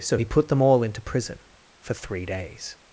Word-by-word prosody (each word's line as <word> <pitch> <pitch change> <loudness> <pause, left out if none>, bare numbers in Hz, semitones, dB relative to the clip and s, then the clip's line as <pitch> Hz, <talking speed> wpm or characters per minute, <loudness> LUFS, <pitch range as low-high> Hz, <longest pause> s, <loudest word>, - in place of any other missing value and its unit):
So - - +1
he 115 0 +1
put 150 +8 +2
them 145 -4 +2
all 130 -2 +7
into 115 0 -4
prison 110 +4 -5 0.4
for - - -6
three 90 -1 -8
days. 95 -2 -9
115 Hz, 205 wpm, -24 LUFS, 95-130 Hz, 0.4 s, all